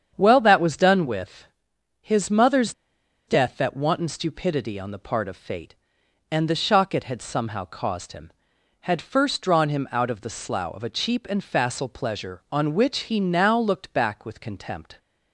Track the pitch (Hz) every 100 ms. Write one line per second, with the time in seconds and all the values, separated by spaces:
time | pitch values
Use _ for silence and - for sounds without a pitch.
0 | _ - 196 262 220 190 165 135 185 196
1 | 139 101 90 - - _ _ _ _ _
2 | - 214 - 208 247 269 220 - _ _
3 | _ _ _ 160 123 - 131 139 147 170
4 | 165 - 165 - 185 151 110 101 98 101
5 | - 117 95 90 - 92 78 _ _ _
6 | _ _ _ 156 160 160 - 202 190 143
7 | - 123 - 139 113 104 92 - 113 90
8 | - 82 78 _ _ _ _ _ - 165
9 | - 269 277 - 185 165 151 147 131 120
10 | 120 110 113 - - 107 85 - 113 -
11 | - 240 - 202 - 151 123 - 127 -
12 | 120 104 95 92 _ 143 151 156 262 -
13 | - 220 185 175 196 233 220 185 - -
14 | 113 - 113 - - 98 - 87 - -
15 | _ _ _